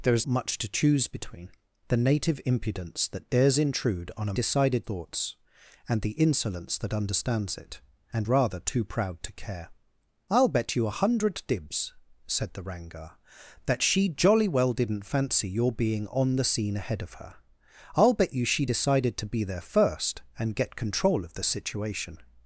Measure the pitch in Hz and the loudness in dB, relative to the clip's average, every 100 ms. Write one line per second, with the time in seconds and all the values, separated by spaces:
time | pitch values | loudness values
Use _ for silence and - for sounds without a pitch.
0 | 131 117 139 123 - - 107 - 147 143 | 4 2 2 0 -2 -6 -6 2 4 4
1 | 123 131 - 87 90 _ _ _ _ 120 | 0 -6 -10 -12 -16 _ _ _ _ 2
2 | 123 147 170 139 127 123 110 95 85 - | 4 2 0 -2 0 0 0 -4 -8 -6
3 | - 95 - 123 135 135 151 131 123 90 | -6 -6 0 4 4 4 0 0 -2 -2
4 | 85 - 104 98 - 143 135 120 - 95 | -6 -6 -4 -2 0 2 2 0 -2 -8
5 | 80 - - - _ _ - - - 113 | -6 -8 -8 -10 _ _ -20 -20 -2 0
6 | 107 151 160 143 110 87 175 - 101 110 | 0 2 2 2 -2 -4 -6 -6 -4 -2
7 | 101 98 - 113 98 - - - _ _ | -2 -2 0 -2 -2 -8 -12 -18 _ _
8 | _ 117 107 131 117 90 - 123 107 - | _ -4 2 2 2 -2 -2 -2 -2 -2
9 | 98 85 - - - 90 82 - _ _ | -4 -6 -14 -10 -10 -10 -12 -18 _ _
10 | _ _ _ 220 254 127 113 123 110 - | _ _ _ 2 4 2 0 0 -2 0
11 | 214 240 214 - - 104 76 - - - | 0 2 0 -2 -4 -4 -2 -8 -8 -12
12 | _ - - - 127 - 92 87 82 80 | _ -20 -8 -4 -4 -6 -10 -10 -12 -12
13 | 78 - _ - - - - 123 - 190 | -14 -18 _ -20 -20 -8 -2 0 2 2
14 | 196 147 180 220 214 139 127 117 113 104 | 2 4 4 6 4 2 2 2 0 -2
15 | 98 139 135 - 98 101 123 120 113 107 | -2 -2 0 -2 -2 0 0 2 0 0
16 | 104 131 131 131 123 - 104 101 - 104 | -2 0 2 2 0 0 -2 -2 -2 -4
17 | 90 - - - _ _ _ - - - | -6 -12 -16 -18 _ _ _ -20 -4 6
18 | 226 233 190 127 120 - 131 120 - 139 | 6 6 2 2 0 0 0 0 2 2
19 | 123 - 107 117 98 90 - 208 175 78 | 2 -2 -4 -2 -2 -4 0 2 2 2
20 | - - - - 113 107 117 - 110 - | -8 -8 -16 -4 -4 0 -4 -2 -4 0
21 | - 147 85 - 92 104 - 104 107 101 | 2 2 -4 -6 -4 -4 -6 -4 -4 -6
22 | - 80 - - | -10 -14 -20 -20